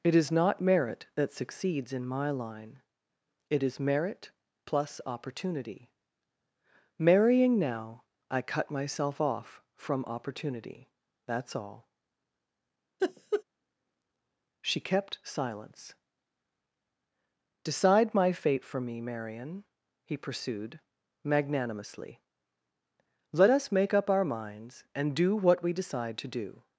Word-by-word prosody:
It 170 -1 +5
is 165 -3 +6
not 170 +5 +4
merit 180 -10 +2
that 145 -2 0
succeeds 140 -9 -4
in 125 -1 -4
my 140 +3 -2
line; 115 -1 -8 0.7
it 145 -2 +2
is 135 0 -1
merit 145 +8 -1 0.3
plus 145 -1 -2
opportunity. 130 - -7 1.1
Marrying 230 +8 +7
now, 115 -6 -3 0.3
I 130 -1 -1
cut 130 - -3
myself 145 +1 -3
off 145 -3 -2
from 135 -2 -3
opportunity, 125 +1 -8 0.4
that's - - -5
all.' - - -9 2.8
She - - +1
kept 195 +1 -1
silence. 120 -7 -7 1.7
'Decide 195 +9 +5
my 180 -3 +5
fate 135 -6 0
for 135 - -6
me, 120 -2 -6
Marian,' 120 - -8 0.4
he 150 - -4
pursued, 125 -3 -7 0.5
magnanimously. 140 -8 -2 1.1
'Let 190 +7 +8
us 275 -1 +3
make 195 +1 +3
up 200 0 +4
our 195 0 +4
minds 110 +2 -8
and 140 -1 -1
do 185 +5 +4
what 180 -4 +5
we 175 0 +1
decide 125 - -5
to 135 - -6
do. 120 -5 -8
145 Hz, 110 wpm, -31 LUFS, 125-180 Hz, 2.8 s, Let